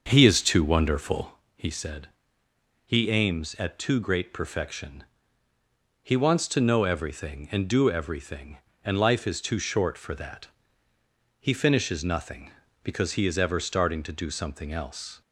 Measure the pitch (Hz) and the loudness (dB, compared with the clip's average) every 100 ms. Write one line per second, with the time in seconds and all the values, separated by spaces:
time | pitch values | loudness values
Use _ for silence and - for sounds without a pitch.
0 | - 135 123 87 - 92 76 82 76 73 | 6 10 10 8 4 2 4 4 4 0
1 | - 73 - _ _ _ 82 - 85 76 | -2 -6 -6 _ _ _ -8 -8 -10 -12
2 | 69 _ _ _ _ _ _ _ _ 117 | -16 _ _ _ _ _ _ _ _ 0
3 | 107 110 104 85 78 - 90 - - 131 | 2 2 2 0 -6 -6 -6 -4 -2 0
4 | 95 90 90 - 82 - 73 - 76 71 | 0 -2 -2 -8 -6 -6 -8 -10 -12 -16
5 | - _ _ _ _ _ _ _ _ _ | -20 _ _ _ _ _ _ _ _ _
6 | - 127 147 165 - 147 117 117 95 85 | -2 2 4 2 0 2 4 4 2 0
7 | 80 - 76 71 76 98 95 123 131 82 | -4 -8 -12 -12 -4 -4 0 2 2 0
8 | 78 76 - 69 67 71 _ _ 104 98 | -4 -10 -10 -14 -14 -20 _ _ -4 2
9 | 107 120 107 - - 107 - 107 87 - | 2 2 -2 -6 -4 -4 -2 0 -2 -4
10 | - 78 76 - - _ _ _ _ _ | -12 -10 -10 -14 -20 _ _ _ _ _
11 | _ _ _ _ - 123 151 135 - 82 | _ _ _ _ -2 2 4 4 0 -4
12 | 85 82 - - - - _ _ - - | -2 -2 -4 -16 -18 -20 _ _ -8 -2
13 | 95 - 95 85 90 87 - 95 87 80 | -2 0 -2 0 0 -2 -2 0 0 -2
14 | 76 76 80 - 80 71 76 80 71 - | -8 -8 -8 -6 -8 -8 -8 -8 -8 -12
15 | - - _ | -16 -18 _